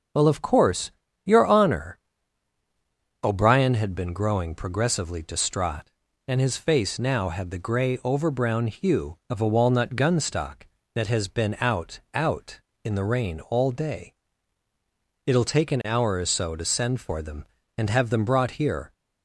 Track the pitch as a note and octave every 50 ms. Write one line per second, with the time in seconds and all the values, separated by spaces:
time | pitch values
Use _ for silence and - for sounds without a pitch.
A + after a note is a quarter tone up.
0 | _ _ _ D3 D3+ D#3 D3 - - - - C4 E3+ G2 F2+ - - - _ _
1 | _ _ _ _ _ F#3 G#3+ A#3 A3 - G#3 G#3+ G#3 F#3 G#2 - - - - _
2 | _ _ _ _ _ _ _ _ _ _ _ _ _ _ _ _ _ _ _ _
3 | _ _ _ _ - A2 G2 F#2 G#2 A2 B2 C3+ C3 C3 B2+ G#2+ A2 G2+ F2 F2+
4 | F2+ F2 E2+ F2+ G#2 G#2+ G#2+ F#2+ E2+ E2 D#2+ - - F#2+ F2+ G2+ A2+ B2 - -
5 | F2+ E2 F2 E2 D#2 - E2+ - - - - G2 F#2 E2+ D2+ D#2 - _ _ _
6 | _ _ _ _ _ - B2+ C3 C3 C3 - - - - D#3+ C3+ G2+ - - -
7 | A#2 C3 C3+ A#2 F#2+ F#2 E2+ F#2+ F#2 F2 F#2 F2+ - - A#2 B2 C3 B2+ B2+ B2
8 | - B2 C3+ C#3+ D#3 E3 C#3 B2 B2 A#2 A2+ A2+ A#2 A2+ - - - F#3+ D#3 G2+
9 | C#2+ D2 D#2+ _ _ _ A#2+ G2 A2+ G#2+ G#2+ A#2 A#2+ B2 B2+ B2 A#2+ - B2+ A2+
10 | C3 D#3+ F3+ D#3+ - - - F#2 D2+ C#2+ - _ - _ _ _ _ _ _ A#2
11 | A2 G2+ A#2+ A2 G2+ F#2 _ A#2+ A2 G#2 G#2 - B2+ B2 A2+ F2 E2 - - -
12 | _ _ - B2+ D#3 D#3 F#2 C2 _ - - - _ _ _ _ _ A2+ G#2 G2
13 | G2 G#2 A#2+ B2+ A#2+ F#2 D#2+ D#2+ - - A#2 A#2+ C3 C3+ B2 C3 D#3 D#3 A2+ -
14 | - - _ _ _ _ _ _ _ _ _ _ _ _ _ _ _ _ _ _
15 | _ _ _ _ _ - B2+ B2+ A2+ - - D3 E3 - D3+ B2+ A2 G#2+ A2+ A#2+
16 | A#2+ G#2+ F#2+ F2+ F2+ - - - F#2 E2 D#2+ D#2+ E2 - - - A#2+ B2 B2+ A#2+
17 | - - F2 D#2+ D#2 D#2 D2+ D2+ - _ _ _ _ _ _ - A2 G2+ G#2+ B2+
18 | C3 A2 A#2+ A2+ G#2+ A2 C3 C3 B2+ A#2+ - - D3+ C#3 F2 C#2+ C#2+ - _ _
19 | _ _ _ _